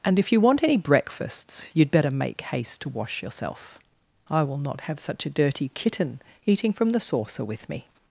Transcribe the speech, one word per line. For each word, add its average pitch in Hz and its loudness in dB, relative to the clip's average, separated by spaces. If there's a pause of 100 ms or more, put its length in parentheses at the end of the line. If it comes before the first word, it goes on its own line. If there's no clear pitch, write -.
And 185 4
if 196 2
you 226 6
want 262 4
any 311 2
breakfasts - 0
you'd 156 4
better 143 4
make 135 -4
haste - -6
to - -8
wash 113 -6
yourself. - -10 (520)
I 156 2
will 139 -4
not 143 -6
have 156 -6
such - -8
a - -4
dirty 143 0
kitten 139 -2 (240)
eating 208 4
from 226 2
the 233 2
saucer - -2
with 107 -8
me." - -8 (180)